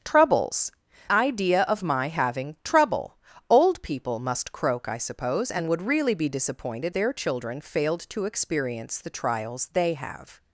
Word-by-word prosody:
Troubles! 315 0 +4 0.4
Idea 195 -8 +4
of 210 -2 -1
my 140 -4 0
having 135 -1 -2
trouble! 310 -2 +3 0.3
Old 330 +10 +7
people 125 -6 -5
must 125 0 -3
croak, 120 -2 -2
I 110 +1 -4
suppose, 125 - -2
and 175 -2 -3
would 165 +1 0
really 280 +1 +2
be 155 -6 -2
disappointed 135 +3 -3
their 200 +7 0
children 125 - -4
failed 155 +2 -2
to 210 - -4
experience 145 - -2
the - - -11
trials 115 +2 -3
they 175 -2 +2
have. 145 - -12
160 Hz, 150 wpm, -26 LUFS, 125-210 Hz, 0.4 s, Old